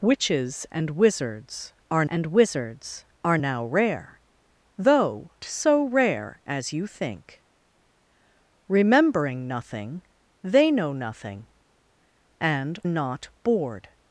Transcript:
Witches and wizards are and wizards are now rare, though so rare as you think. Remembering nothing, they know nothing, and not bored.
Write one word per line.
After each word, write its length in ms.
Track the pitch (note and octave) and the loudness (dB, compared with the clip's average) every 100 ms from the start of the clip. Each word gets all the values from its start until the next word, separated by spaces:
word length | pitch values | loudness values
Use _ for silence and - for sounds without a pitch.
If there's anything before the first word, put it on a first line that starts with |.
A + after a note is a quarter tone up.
Witches 640 | G3+ C#4 - D3+ B2+ - - | 2 2 0 0 -2 -8 -10
and 180 | D#3+ D#3+ | -6 -6
wizards 840 | D3+ A3 - B2 G#2+ A2+ - - _ _ | 2 2 2 -6 -8 -14 -16 -16 _ _
are 140 | D#3+ D3+ | 0 0
and 180 | E3+ | -2
wizards 800 | D#3 G3 A3+ C#3+ A#2 A#2 - - _ _ | 2 4 4 2 -6 -12 -16 -18 _ _
are 140 | F3 E3 | 0 2
now 280 | C#3 B2+ | 0 -2
rare, 560 | A#2 D#3+ A3+ D3+ - - _ _ _ _ _ - | -2 0 0 -2 -10 -20 _ _ _ _ _ 0
though 540 | G#3 C#4+ E3+ G#2+ E3+ _ | 4 4 2 -2 -12 _
so 420 | - - D#4 D4 | -14 -2 2 2
rare 580 | C#4+ B3+ B3 A#2 G#2 - | 2 2 2 0 -6 -14
as 260 | - C#3 - | -8 -6 -4
you 140 | D3+ | -6
think. 580 | G3+ - D3+ F2+ - - _ _ _ _ _ _ _ _ _ _ _ _ - | -6 -6 -8 -8 -16 -20 _ _ _ _ _ _ _ _ _ _ _ _ 0
Remembering 760 | G3 G#3 C4 D#4+ F3 C#3+ B2+ B2+ | 2 6 6 6 2 -2 -4 -6
nothing, 560 | A#2+ - A2 G#2 F3 _ _ _ _ | -6 -6 -8 -8 -10 _ _ _ _
they 280 | F#3 B3 D#4 | 2 4 6
know 220 | C#4 D3+ | 2 0
nothing, 540 | C#3 A#2 A2+ A2 G2+ A2+ _ _ _ _ _ _ _ _ _ | -4 -6 -8 -12 -12 -16 _ _ _ _ _ _ _ _ _
and 400 | D#3+ C#3+ C#3 E3+ F3+ | -2 0 -4 -6 -4
not 420 | E3 C3 B2+ - _ | -2 -4 -6 -12 _
bored. 460 | - A3 C3+ G2+ - _ _ | -2 0 -2 -8 -16 _ _